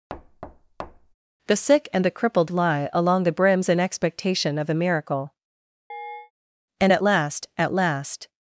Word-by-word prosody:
The 210 -1 +3
sick 290 +7 +3
and 185 0 0
the 180 - +2
crippled 180 -8 -1
lie 170 -5 0
along 180 +1 +2
the 170 - +2
brims 185 +2 +2
in 175 -1 +3
expectation 175 -2 -2
of 150 +2 -5
a 160 - 0
miracle. 155 -5 -3 1.5
And 190 -1 +6
at 185 0 +4
last, 180 -8 0
at 165 0 -1
last 160 -7 -2
175 Hz, 135 wpm, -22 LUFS, 160-185 Hz, 1.5 s, And